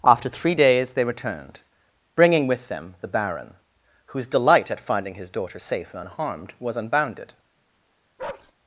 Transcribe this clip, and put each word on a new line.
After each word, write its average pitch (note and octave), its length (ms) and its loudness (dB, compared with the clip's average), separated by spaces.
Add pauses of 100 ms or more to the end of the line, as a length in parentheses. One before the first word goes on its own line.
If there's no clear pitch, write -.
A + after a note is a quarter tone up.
After - 260 6
three E3+ 260 0
days C3 380 4
they C3 120 -2
returned, A2 580 -6 (540)
bringing E3 320 6
with B2 220 -2
them F2+ 320 -10
the G#2 80 -12
Baron, F2+ 460 -6 (520)
whose B2+ 220 -8
delight C3 420 4
at G#2+ 80 -6
finding G2 360 -4
his F#2 140 -14
daughter F#2 300 -8
safe F2+ 380 -8
and F#2 80 -12
unharmed F#2+ 580 -10
was A#2+ 180 -6
unbounded. A#2+ 580 -4 (1300)